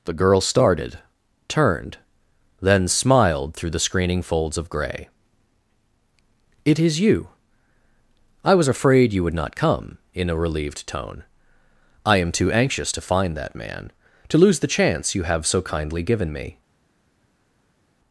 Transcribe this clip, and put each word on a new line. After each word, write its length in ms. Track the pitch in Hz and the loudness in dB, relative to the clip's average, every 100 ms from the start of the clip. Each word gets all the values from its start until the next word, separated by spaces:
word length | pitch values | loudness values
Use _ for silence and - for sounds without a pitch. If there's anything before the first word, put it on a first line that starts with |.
The 80 | - | -8
girl 280 | 80 95 98 | 0 4 4
started, 560 | - - 120 82 62 - _ _ _ _ - | 2 2 2 2 -4 -14 _ _ _ _ -6
turned, 500 | - 135 71 62 - _ _ _ _ _ _ | 0 0 0 -8 -16 _ _ _ _ _ _
then 280 | 92 98 90 | 2 4 2
smiled 640 | - 123 131 95 73 69 | 0 4 4 4 0 -6
through 160 | - 85 | -8 -6
the 100 | 78 | -4
screening 440 | - 95 90 90 | -2 -2 0 -2
folds 340 | 85 82 80 85 | -2 -2 -2 -6
of 120 | 80 | -6
gray. 400 | 76 65 - - _ _ _ _ _ _ _ _ _ _ _ _ _ _ _ | -6 -6 -8 -14 _ _ _ _ _ _ _ _ _ _ _ _ _ _ _
"It 140 | - 151 | 0 2
is 200 | 165 156 | 2 2
you? 300 | 214 101 - _ _ _ _ _ _ _ _ _ _ _ | 2 2 -2 _ _ _ _ _ _ _ _ _ _ _
I 120 | 151 | 2
was 120 | 190 139 | 4 4
afraid 460 | 113 135 131 123 | 2 4 6 4
you 100 | 98 | 2
would 120 | 85 | 0
not 200 | 80 71 | -2 -6
come," 440 | - 151 82 50 - _ | -2 -2 -2 -6 -18 _
in 120 | 92 87 | -6 -2
a 80 | |
relieved 520 | 82 85 78 73 - - | -2 -2 -2 -6 -10 -10
tone. 360 | 71 55 - - _ _ _ _ _ _ _ | -10 -10 -14 -20 _ _ _ _ _ _ _
"I 140 | 107 101 | 2 4
am 140 | 85 | 2
too 200 | - 90 | 0 0
anxious 400 | 107 131 - 73 | 2 0 -4 -8
to 100 | - | -10
find 340 | - 90 92 76 | -2 -2 -2 -6
that 200 | 53 - | -10 -12
man, 360 | 53 50 50 _ _ _ - | -12 -12 -16 _ _ _ -2
to 80 | - | 4
lose 220 | 202 180 | 6 4
the 120 | 156 | -2
chance 420 | - 180 78 - | 0 0 0 -4
you 100 | 101 | -4
have 220 | 85 82 80 | -2 -2 0
so 160 | 95 | -2
kindly 400 | - 78 76 82 | -2 -6 -4 -6
given 300 | 85 113 85 | -2 -2 -2
me. 240 | 71 65 - _ _ _ _ _ _ _ _ _ _ _ _ _ _ _ | -6 -12 -16 _ _ _ _ _ _ _ _ _ _ _ _ _ _ _